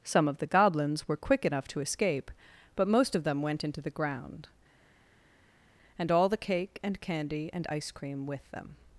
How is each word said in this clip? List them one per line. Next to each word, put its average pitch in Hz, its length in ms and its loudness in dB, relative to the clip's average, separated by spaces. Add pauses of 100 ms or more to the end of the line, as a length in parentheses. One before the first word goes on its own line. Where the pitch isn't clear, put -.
Some 160 240 4
of 143 120 -4
the 151 80 -4
Goblins 151 600 4
were 151 100 -2
quick - 280 2
enough 143 240 -2
to - 100 -6
escape, 143 520 -2 (440)
but 190 120 4
most 226 280 4
of 165 100 0
them 143 180 0
went 151 220 -2
into 147 180 -6
the 147 80 -6
ground, 143 580 -6 (1500)
and 170 120 0
all 175 180 6
the 214 80 2
cake 185 460 -2
and 196 180 -4
candy 156 520 -4
and 170 140 -4
ice 151 240 -6
cream 139 340 -8
with 143 260 -8
them. - 240 -12 (220)